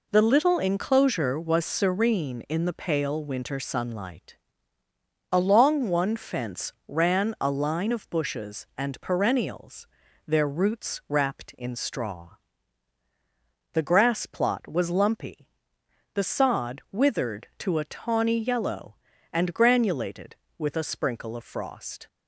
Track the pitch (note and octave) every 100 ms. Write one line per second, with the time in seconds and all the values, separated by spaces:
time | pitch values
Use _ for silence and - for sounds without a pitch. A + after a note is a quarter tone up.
0 | _ G#3 A3 C#4 F4 F4 F#3+ G3 - C4+
1 | C#4 - C3+ C#3+ E3 E3 - - F#3+ F#3
2 | A#3 G#3+ C#3+ B2 - D#3+ F3 - - C#3+
3 | C#3+ D#3 D3 C3 B2+ C3+ - B2+ A#2+ A2
4 | F#2 F2 - - _ _ _ _ _ _
5 | _ _ _ F#3 F#3 G#3 C#4 D4+ A#3 F3
6 | F#3+ A3+ - D#3+ A2+ F2+ - _ - C#3+
7 | F3 F#3 G#3+ G#3+ C3+ C#3 D3 E3 G#3 A#3+
8 | - E3 D3 B2 G#2 G#2 - - C#3 C3
9 | - F3+ G3 - C#3+ - - - - _
10 | _ _ - D#3 D3 C#3+ G3+ A3+ - -
11 | _ D3 C#3 - - - B2 A#2+ - -
12 | A2 F2+ E2+ F#2+ _ _ _ _ _ _
13 | _ _ _ _ _ _ _ E3 D3+ F3+
14 | A#3+ A3+ - - A#2+ G2 - D#3 E3+ F3+
15 | G#3 A3 G#2+ - - _ _ _ _ _
16 | _ - F#3+ - C4+ F#3 A#2+ B2+ _ G3
17 | C#4 A3 B2 G#2+ - _ - D#3+ D3+ -
18 | - A3+ A3+ A#3 A3 B3 E3 G2 - _
19 | _ _ _ E3 F3 - A#3 B3 A3 C#3+
20 | G#2 - - - _ _ D3 D#3+ D#3 -
21 | C#3 A#2 A#2 A#2 - A#2 F#2 - - -
22 | - _